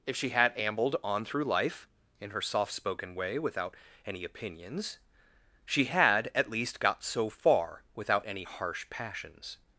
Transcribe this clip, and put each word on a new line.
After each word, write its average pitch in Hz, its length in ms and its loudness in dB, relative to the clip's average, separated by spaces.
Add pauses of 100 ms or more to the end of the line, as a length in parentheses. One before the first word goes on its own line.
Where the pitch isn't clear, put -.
If 131 100 -4
she 135 140 -2
had 120 280 6
ambled 110 460 2
on 104 220 0
through 143 200 -2
life, 113 420 0 (320)
in 104 120 -12
her 101 100 -2
soft 104 300 0
spoken 92 440 -6
way, 92 240 -4
without 98 360 -4 (300)
any 95 180 -6
opinions, 95 760 -8 (680)
she 139 200 0
had, 120 500 4
at 127 140 2
least, 113 300 -4
got - 240 2
so 113 260 0
far 87 540 2 (120)
without 104 320 2
any 98 160 -6
harsh - 480 -6
passions. - 680 -10 (180)